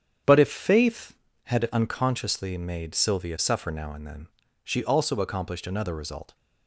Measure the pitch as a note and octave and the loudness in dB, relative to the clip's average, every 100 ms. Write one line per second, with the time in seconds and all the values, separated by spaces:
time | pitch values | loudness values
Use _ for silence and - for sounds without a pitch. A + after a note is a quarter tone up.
0 | _ _ - C#3+ C#3+ - - G#3 A#3+ - | _ _ 6 8 6 2 4 6 4 0
1 | - - _ _ - A#2+ A2+ A#2 A2+ - | -20 -20 _ _ -2 0 2 0 0 0
2 | C3 B2 G#2+ - F#2+ F2+ F2 E2+ E2 - | 0 0 -4 -4 -4 -4 -6 -6 -6 -2
3 | - G2 F2 D#2+ - A#2 - D#2 D2+ D2 | 0 0 -2 -4 -2 -2 -2 -6 -6 -8
4 | D2+ D2+ D#2+ _ _ _ - A#2+ - C#3+ | -10 -12 -16 _ _ _ -6 -4 2 0
5 | - A#2 F#2+ G2 F2+ F2 - G2 G2 D#2+ | 2 -2 -2 -4 -4 -8 -6 -4 -4 -6
6 | D#2 C#2+ - _ _ _ | -8 -10 -14 _ _ _